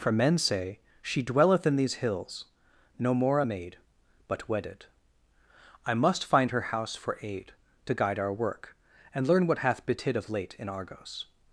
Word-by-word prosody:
For 120 - +1
men 140 +10 +4
say 100 - 0 0.2
She 145 - -1
dwelleth 150 +8 +5
in 150 - +4
these 135 -2 0
hills, - - -4 0.5
no 125 +1 +1
more 130 +3 +3
a 145 - +3
maid 90 -7 -6 0.5
But - - -5
wedded. - - -5 1.0
I 120 - 0
must 170 +10 +3
find 130 -3 +5
her 120 -1 -2
house, 110 -1 -3
for - - -6
aid 100 -3 -9 0.4
To - - 0
guide 100 0 0
our 100 0 -1
work, 100 - -5 0.4
and 135 -1 -1
learn 180 +1 +6
what 160 -3 +2
hath 125 -4 0
betid 130 +1 -1
Of 105 -3 -4
late 100 -4 -5
in 105 -5 -10
Argos. 95 -2 -9
120 Hz, 175 wpm, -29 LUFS, 100-140 Hz, 1.0 s, learn